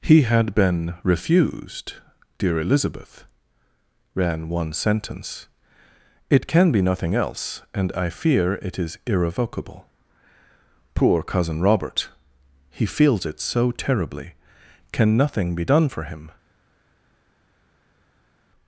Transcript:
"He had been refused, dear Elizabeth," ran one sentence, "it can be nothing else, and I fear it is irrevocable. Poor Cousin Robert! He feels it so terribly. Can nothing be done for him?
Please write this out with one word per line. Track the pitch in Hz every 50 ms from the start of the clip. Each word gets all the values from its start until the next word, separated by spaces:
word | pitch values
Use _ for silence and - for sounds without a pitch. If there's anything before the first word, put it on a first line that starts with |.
"He | - - 156 160 131
had | 110 117 117 113 110 104
been | 110 98 92 90 85 82 85 85 - -
refused, | 90 87 80 - - 160 185 143 76 - - - - - - - - - - _ _ _ _ _ _ _
dear | _ 98 90 82 80
Elizabeth," | 80 90 131 143 - 82 - 62 - _ - - - _ _ _ _ _ _ _ _ _ _ _ _ _ _ _ _ _ _
ran | 95 90 87 80 80 80 80
one | 85 85 82 80 80
sentence, | - - 107 107 110 - - 76 - - - - - - _ _ _ _ _ _ _ _ _ _ _ _ _ _ _ _ _
"it | 147 127 -
can | - - 165 190 180
be | 127 101
nothing | 92 92 92 - - 82 95
else, | 120 95 64 60 - - - - - - _ -
and | 107 95 90 -
I | - 92 85
fear | - - - 160 143 104 87 90 98
it | - - 92 - -
is | 85 80 - - _
irrevocable. | - 107 90 87 85 - - 120 - - - - - - 95 - _ _ _ _ _ _ _ _ _ _ _ _ _ _ _ _ _ _ _ _ _ _
Poor | - 139 113 90 82 78
Cousin | - - 95 87 82 78 80
Robert! | 87 98 110 98 78 65 - - - - _ _ _ _ _ _ _ _ _ _ _ _
He | _ - 120
feels | 98 - - 147 147 120 95 -
it | 80 76 -
so | - - - 120 120 123
terribly. | 120 - - - 131 110 85 71 71 69 69 82 - _ _ _ _ _ - - - _ _ _
Can | - - 113 107 110
nothing | 117 139 143 - 110 90 87 87
be | 85 85
done | - 135 165 165 143
for | - - 78
him? | 71 78 78 78 76 - _ _ _ _ _ _ _ _ _ _ _ _ _ _ _ _ _ _ _ _ _ _ _ _ _ _ _ _ _ _ _ _ _ _ _ _ _ _ _ _ _ _ _ _ _ _